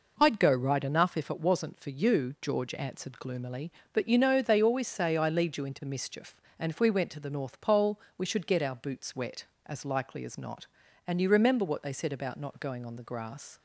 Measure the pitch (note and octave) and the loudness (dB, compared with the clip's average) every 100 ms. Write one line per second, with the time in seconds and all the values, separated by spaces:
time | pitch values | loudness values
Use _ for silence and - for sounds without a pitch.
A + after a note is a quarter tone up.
0 | _ - D4 A3 D#3+ B2+ C3 C#3+ C#3 D3+ | _ 4 4 8 4 6 2 0 2 4
1 | F3+ D#3+ - D3 D#3+ F3+ E3 - - C3+ | 4 2 -4 -2 2 2 -2 -10 -10 0
2 | G#3+ G3 B2+ C#3 - C3 B2 - C3+ - | 2 2 0 -6 -2 -2 -2 -6 -8 -8
3 | C#3+ B2 C3+ B2+ B2 B2+ D#3+ _ _ - | -14 -12 -8 -8 -6 -8 -10 _ _ -4
4 | G3 A#3+ C4 C4+ B3 G#3+ A3 B3 A#3+ - | 2 4 4 2 4 4 4 2 -4 -2
5 | E3+ D#3+ D#3+ E3 E3+ D3 C#3 C3+ C#3+ C3+ | 0 2 2 2 0 -2 -8 -6 -8 -6
6 | - - - _ _ - D#3+ D#3+ A#3 G3 | -8 -12 -16 _ _ -6 -6 2 2 2
7 | E3+ D3 C#3+ C#3+ C3 - - G#3 G#3 G#3 | -2 -6 -6 -6 -6 -6 2 2 2 -2
8 | - - F#3 G#3+ - F3 C#3 B2 C#3+ B2+ | -14 -8 -4 -4 0 0 0 -4 -6 -8
9 | - C3 B2 - - _ - D3 C#3 C3+ | -8 -6 -6 -6 -20 _ -12 -8 -2 -4
10 | B2+ C3+ B2 - B2 A#2 - _ _ _ | -4 -8 -10 -10 -10 -12 -16 _ _ _
11 | - F3 F#3 G#3 A#3+ B3+ F3+ D3+ C#3+ C3+ | -4 0 4 6 6 4 0 -2 -4 -4
12 | D#3 C3+ C3 C#3+ C#3+ - C#3+ B2 A#2+ A#2 | -4 -4 -6 -6 -10 -8 -8 -6 -8 -12
13 | A#2 A#2+ A2+ A#2 - - | -8 -8 -8 -12 -16 -20